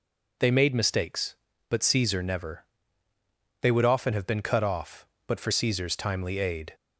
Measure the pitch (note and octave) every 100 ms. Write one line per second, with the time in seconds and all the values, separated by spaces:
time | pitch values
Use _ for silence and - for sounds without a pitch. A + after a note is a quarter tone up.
0 | _ _ _ _ B2 B2+ C#3+ B2 - G#2+
1 | E2+ - - _ _ _ _ A2+ - C3+
2 | A2+ F#2+ F#2 F#2 E2 E2 _ _ _ _
3 | _ _ _ _ _ _ B2 A#2+ A#2 B2+
4 | C3 G#2+ F#2+ G#2+ - A#2 G#2 F2 - -
5 | _ _ - A#2+ - - A#2 G2+ F2 -
6 | G#2+ F#2+ F2+ G2 F#2+ E2 D#2+ - _